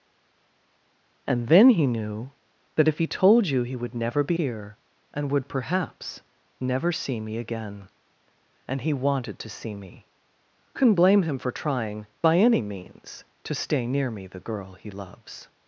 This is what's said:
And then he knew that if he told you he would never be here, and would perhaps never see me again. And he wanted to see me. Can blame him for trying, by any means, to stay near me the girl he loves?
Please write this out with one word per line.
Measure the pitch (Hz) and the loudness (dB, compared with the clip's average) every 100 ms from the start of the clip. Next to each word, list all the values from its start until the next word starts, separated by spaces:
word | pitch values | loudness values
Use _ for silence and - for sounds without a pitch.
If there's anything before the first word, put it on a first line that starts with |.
| _ _ _ _ _ _ _ _ _ _ _ _ - | _ _ _ _ _ _ _ _ _ _ _ _ -2
And | 123 117 | -2 6
then | 170 254 | 8 8
he | 190 139 | 6 2
knew | 117 107 107 127 _ _ _ _ - | 0 -4 -6 -8 _ _ _ _ 2
that | 151 | 2
if | 147 | 2
he | 165 | -4
told | - 185 233 185 | 2 4 6 4
you | 135 | -2
he | 120 127 | -2 -4
would | 120 | -6
never | 120 117 143 | -2 -2 0
be | 147 | 0
here, | 165 143 113 104 107 _ _ _ | -2 -2 -4 -10 -16 _ _ _
and | 147 143 | -6 0
would | 139 131 | -2 -2
perhaps | 135 120 185 165 _ - - _ _ _ _ | -6 -2 -2 -4 _ -16 -16 _ _ _ _
never | 127 127 165 | -2 0 -2
see | 165 - 117 | -4 -6 -6
me | 110 110 | -4 -6
again. | 113 113 107 101 95 _ _ _ _ _ _ _ - | -4 -6 -6 -10 -16 _ _ _ _ _ _ _ -6
And | 135 | -4
he | 139 | -2
wanted | 139 139 139 117 - | 0 0 0 -4 -10
to | 110 | -12
see | - 113 | -10 -8
me. | 101 95 120 _ _ _ _ _ _ _ | -8 -12 -16 _ _ _ _ _ _ _
Can | - 254 | 2 4
blame | 175 180 202 | 6 6 6
him | 165 135 | 2 -2
for | 127 | -4
trying, | - 156 131 110 107 104 _ | -4 -2 -2 -2 -6 -12 _
by | 165 170 | 2 4
any | 233 196 | 4 4
means, | 104 98 - - - - _ _ | 0 -6 -10 -18 -18 -20 _ _
to | - | -8
stay | 143 - 143 120 | -8 -2 -2 0
near | 139 131 | -2 -2
me | 107 95 | -6 -10
the | 92 | -10
girl | - 107 92 | -6 -6 -6
he | 95 107 | -12 -12
loves? | 98 92 92 - - - _ | -10 -10 -14 -18 -20 -20 _